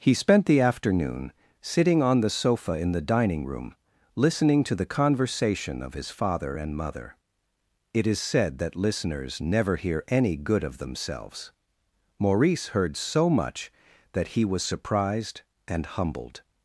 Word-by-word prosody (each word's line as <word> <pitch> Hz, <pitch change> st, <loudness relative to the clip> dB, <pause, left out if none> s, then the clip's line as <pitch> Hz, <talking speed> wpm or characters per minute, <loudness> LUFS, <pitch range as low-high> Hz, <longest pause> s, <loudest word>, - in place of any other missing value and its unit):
He 130 Hz, -, +5 dB
spent 200 Hz, -, +5 dB
the 145 Hz, -4 st, +7 dB
afternoon 90 Hz, -, 0 dB, 0.3 s
sitting 170 Hz, -2 st, +3 dB
on 130 Hz, -2 st, +4 dB
the 110 Hz, -, +2 dB
sofa 120 Hz, -3 st, 0 dB
in 85 Hz, +2 st, -1 dB
the 85 Hz, -, -2 dB
dining 110 Hz, -, +1 dB
room, 65 Hz, -1 st, -9 dB, 0.4 s
listening 150 Hz, +1 st, +4 dB
to -, -, -2 dB
the -, -, -3 dB
conversation 120 Hz, -, 0 dB
of 65 Hz, -1 st, -10 dB
his -, -, -8 dB
father 70 Hz, +1 st, -3 dB
and 75 Hz, -1 st, -7 dB
mother. 75 Hz, -6 st, -8 dB, 0.8 s
It 110 Hz, -1 st, +1 dB
is 105 Hz, -2 st, +1 dB
said 65 Hz, -, 0 dB
that 85 Hz, -1 st, -4 dB
listeners 85 Hz, -, -3 dB
never 100 Hz, +4 st, +1 dB
hear 80 Hz, -2 st, -3 dB
any 125 Hz, -9 st, +2 dB
good 100 Hz, +8 st, 0 dB
of 65 Hz, -6 st, -7 dB
themselves. 65 Hz, -3 st, -8 dB, 0.7 s
Maurice 130 Hz, -, +3 dB
heard 90 Hz, -, -1 dB
so 160 Hz, +2 st, +2 dB
much 160 Hz, -, -1 dB, 0.4 s
that -, -, -4 dB
he 115 Hz, -, +3 dB
was 95 Hz, -4 st, -1 dB
surprised 105 Hz, +4 st, -2 dB, 0.2 s
and 80 Hz, -3 st, -4 dB
humbled. -, -, -6 dB
100 Hz, 150 wpm, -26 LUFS, 80-125 Hz, 0.8 s, the